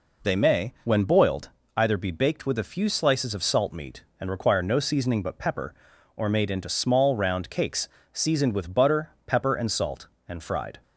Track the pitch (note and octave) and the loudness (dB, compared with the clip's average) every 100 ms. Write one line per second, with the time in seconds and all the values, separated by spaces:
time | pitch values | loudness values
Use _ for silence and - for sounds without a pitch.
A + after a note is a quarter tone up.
0 | _ _ G#2 F#2+ A2 F#2 G#2+ _ A#2 G#2+ | _ _ 0 4 4 2 0 _ 2 2
1 | G2+ F3+ A#2 C#2 - _ _ - A2+ G#2 | 4 6 4 2 -8 _ _ 0 2 2
2 | G2 E2 C3+ D#3+ C3+ A2+ G2+ - G#3 - | -2 0 -2 0 -4 -2 -4 -4 -2 0
3 | D3+ C3 B2 G#2 - B2 G#2 E2 C#2 - | 0 0 -2 -4 0 0 0 -6 -12 -14
4 | _ _ F#2 F#2+ B2 G2 F2+ C3 - D3 | _ _ -6 0 2 2 2 0 0 -2
5 | B2 A2+ F2 - E3+ - - - _ _ | 0 0 -2 -4 -6 -6 -10 -12 _ _
6 | _ - G#2+ G#2+ G2+ F#2+ - - B2+ B2+ | _ -4 0 0 0 -2 -4 -4 0 2
7 | C#3 A#2 F#2+ F#2 F2+ - D3+ - - _ | 2 2 0 -2 -4 -4 -4 -4 -10 _
8 | _ - D#3 D#3 C3+ G2+ E2+ F#2+ C#3 D3+ | _ -6 -2 0 0 0 -2 2 4 2
9 | D#3+ _ - A#2+ C3+ - A2+ - E2 C2+ | -4 _ -2 -2 0 -2 -2 -2 -4 -6
10 | - _ - E2+ - E2 G#1 - _ | -14 _ -14 -12 -4 -4 -4 -14 _